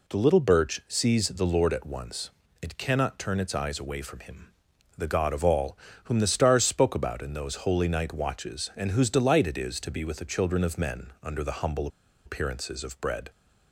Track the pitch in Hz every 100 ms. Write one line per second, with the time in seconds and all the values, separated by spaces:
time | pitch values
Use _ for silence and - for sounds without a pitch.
0 | _ 101 127 185 131 85 78 - _ -
1 | 120 117 98 - 90 85 87 73 76 65
2 | 60 - - _ _ _ 85 - - 131
3 | 135 - - 98 92 73 73 73 69 69
4 | 69 64 - 69 - _ _ _ _ -
5 | 85 85 78 71 87 76 69 - - -
6 | - 113 104 - 127 127 - - 131 -
7 | 64 58 69 73 71 - 98 90 87 82
8 | 80 78 73 69 - - - - 92 104
9 | 123 135 127 160 85 65 64 64 - 71
10 | 80 82 - - 90 90 87 80 80 60
11 | 60 - 80 76 71 - 82 73 71 _
12 | _ _ - - 73 60 - - 65 -
13 | 71 58 64 _ _ _ _